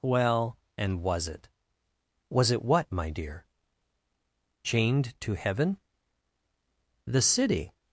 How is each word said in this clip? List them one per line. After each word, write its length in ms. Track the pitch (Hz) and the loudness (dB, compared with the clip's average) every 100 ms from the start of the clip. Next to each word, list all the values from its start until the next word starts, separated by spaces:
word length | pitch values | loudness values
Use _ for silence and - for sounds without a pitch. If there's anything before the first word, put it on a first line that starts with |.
"Well, 540 | 131 123 120 117 117 - _ - | 0 2 4 2 0 -8 _ -4
and 260 | 101 92 | -2 0
was 240 | 90 87 82 | 0 -2 -4
it?" 220 | - - _ _ _ _ _ _ _ _ | -10 -16 _ _ _ _ _ _ _ _
"Was 220 | 123 113 | 0 2
it 120 | 120 | 0
what, 240 | 113 165 - | 2 0 2
my 220 | 90 80 | -4 -4
dear?" 360 | 78 76 78 _ _ _ _ _ _ _ _ _ _ _ _ | -6 -8 -10 _ _ _ _ _ _ _ _ _ _ _ _
"Chained 560 | - 117 113 139 123 - | -2 0 2 2 0 -6
to 160 | - | -6
heaven?" 460 | 101 104 101 165 196 _ _ _ _ _ _ _ _ _ _ _ _ | -4 -2 0 -2 -2 _ _ _ _ _ _ _ _ _ _ _ _
"The 160 | - 127 | -2 2
city? 520 | - - 254 90 - _ _ | 2 2 2 0 -4 _ _